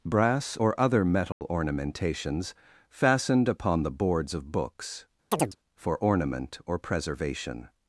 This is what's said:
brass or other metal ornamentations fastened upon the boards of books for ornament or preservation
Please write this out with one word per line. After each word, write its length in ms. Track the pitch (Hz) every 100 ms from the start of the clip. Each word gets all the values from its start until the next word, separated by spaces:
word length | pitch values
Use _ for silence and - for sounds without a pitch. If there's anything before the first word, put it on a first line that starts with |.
brass 540 | 85 110 113 135 -
or 240 | - 110 -
other 240 | 127 120
metal 420 | 90 92 90 - -
ornamentations 1040 | 85 78 71 71 - 90 76 73 78 - - - - _
fastened 600 | - 135 131 - 127 120
upon 340 | 101 101 82
the 80 | 73
boards 420 | 67 98 85 76
of 160 | 85 69
books 560 | 82 64 - - - - _ _ 190 120 - _ _
for 220 | - 80
ornament 600 | 104 98 73 64 65 - -
or 120 | 87
preservation 920 | - 87 78 73 78 67 - 60 62 _